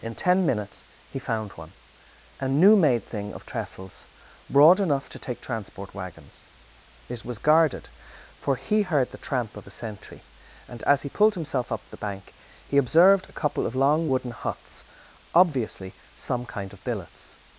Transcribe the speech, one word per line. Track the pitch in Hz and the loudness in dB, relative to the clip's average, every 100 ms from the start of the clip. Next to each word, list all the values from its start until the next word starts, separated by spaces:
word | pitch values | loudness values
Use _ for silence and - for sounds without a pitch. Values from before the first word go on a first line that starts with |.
In | 113 | -4
ten | 110 185 185 | -2 2 4
minutes | 175 107 101 - - - - | 4 0 -2 -8 -12 -20 -8
he | 131 | -6
found | - 113 104 | -2 -2 -2
one, | - 80 - - - - - - - | -8 -12 -14 -20 -20 -20 -20 -20 -6
a | 135 | 0
new | 139 190 | 4 6
made | 214 156 120 | 6 4 2
thing | - 107 104 | -2 -6 -6
of | - | -8
trestles, | - 120 98 - 95 - - - - - - | -6 -6 -6 -6 -8 -10 -12 -20 -20 -20 0
broad | 131 151 185 | 6 6 6
enough | 185 139 - | 2 -2 -4
to | 139 | -10
take | - 120 | -6 -6
transport | - 117 101 - 98 | -4 -6 -6 -10 -8
wagons. | 107 92 82 69 - - - - - - - - | -6 -8 -10 -14 -14 -14 -20 -20 -20 -20 -20 -10
It | 123 117 | -8 -6
was | 117 | -2
guarded, | 147 160 156 85 - - - - - - | 2 4 2 -2 -10 -20 -20 -20 -20 -8
for | - 131 | -4 -2
he | - 214 | 0 0
heard | 190 151 127 | 2 0 0
the | - | -4
tramp | - 131 110 107 | -2 -2 -2 -8
of | 98 | -8
a | |
sentry, | - 113 104 - - - - - - - | -6 -6 -8 -10 -12 -16 -20 -20 -20 -12
and | 120 | -6
as | - 143 | 0 0
he | 139 | 0
pulled | - 214 | 2 2
himself | 190 151 135 - | 2 -2 -2 -2
up | 113 - | -6 -6
the | 110 | -6
bank | 104 98 - - - - - | -4 -4 -10 -20 -20 -20 0
he | 139 | 0
observed | 127 160 185 196 - | 4 6 6 6 0
a | - | -4
couple | 147 - 107 | -2 0 -2
of | |
long | 127 139 156 165 | 2 2 2 2
wooden | 131 123 | 0 -2
huts, | 113 120 - - - - - - - - | -4 -4 -6 -8 -10 -10 -20 -20 -20 0
obviously | 165 180 131 107 - 95 - - | 2 4 2 -2 -4 -8 -10 -20
some | - - 123 | -8 -2 -2
kind | 123 107 98 | -2 -6 -6
of | 101 | -6
billets. | - 110 82 - - - - | -4 -4 -6 -8 -8 -8 -20